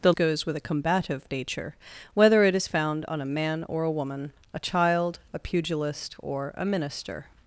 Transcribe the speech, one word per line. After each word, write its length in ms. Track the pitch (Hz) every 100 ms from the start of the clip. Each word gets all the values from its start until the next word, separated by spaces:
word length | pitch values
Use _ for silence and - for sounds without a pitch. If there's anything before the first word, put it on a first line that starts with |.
The 100 | 185
goes 340 | 170 160 151
with 120 | - 147
a 40 |
combative 640 | - 151 160 185 - 135 -
nature, 460 | 135 127 - - - - - -
whether 300 | - 214 220
it 140 | 196 185
is 100 | -
found 380 | 160 156 151 -
on 140 | 156
a 40 |
man 400 | 135 147 156 160 -
or 160 | 160
a 80 | 160
woman, 400 | 156 135 139 143 - _
a 40 | -
child, 600 | - 175 170 170 175 170 -
a 80 | 165
pugilist 760 | - 175 160 156 147 143 - -
or 360 | 147 139 143 -
a 80 |
minister. 640 | 190 196 143 - - 85 - -